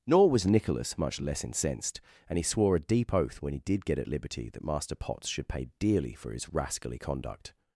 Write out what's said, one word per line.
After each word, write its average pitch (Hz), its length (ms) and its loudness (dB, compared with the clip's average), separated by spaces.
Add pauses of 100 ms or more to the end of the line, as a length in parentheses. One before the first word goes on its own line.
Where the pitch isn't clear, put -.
Nor 175 240 8
was 104 160 4
Nicholas 92 500 2
much 71 240 -2
less 71 220 -4
incensed, - 580 -4 (260)
and 82 100 -2
he 85 60 0
swore 101 320 4
a 85 40 4
deep 117 340 0
oath 80 280 0
when 71 120 -4
he 69 60 -4
did 98 260 0
get 69 140 2
at 57 80 -4
liberty 60 420 -6
that - 140 -14
Master 73 320 -2
Potts - 320 -6
should - 200 -4
pay 65 220 -4 (100)
dearly 92 360 2
for - 160 -10
his 58 180 -8
rascally 67 480 -4
conduct. - 560 -6 (220)